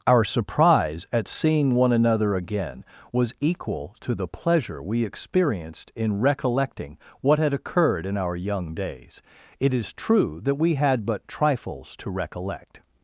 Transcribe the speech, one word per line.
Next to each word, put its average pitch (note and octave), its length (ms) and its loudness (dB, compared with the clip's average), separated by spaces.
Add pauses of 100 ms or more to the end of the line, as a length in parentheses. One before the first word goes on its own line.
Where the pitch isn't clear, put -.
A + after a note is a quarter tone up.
Our B2 160 6
surprise G#2+ 880 2
at A2+ 140 0
seeing D3+ 480 2
one B2 180 4
another A2+ 420 2
again F#2 480 -4 (280)
was A#2+ 300 0
equal G2+ 580 -2
to A#2+ 160 -4
the F2+ 120 -4
pleasure D#3 540 -2
we A2+ 220 -2
experienced G#2 920 -4
in G#2+ 280 0
recollecting B2+ 760 -2 (220)
what C#3+ 180 4
had D3 160 2
occurred B2+ 520 0
in G2 100 -2
our F2+ 200 0
young F2+ 380 -4
days; E2 480 -8 (380)
it C3+ 140 2
is A#2 180 -2
true A2+ 520 0
that C#3 120 0
we D#3+ 200 2
had C3 300 2
but G#2+ 220 -4
trifles G2 680 -4
to - 120 -8
recollect. F2+ 720 -6 (240)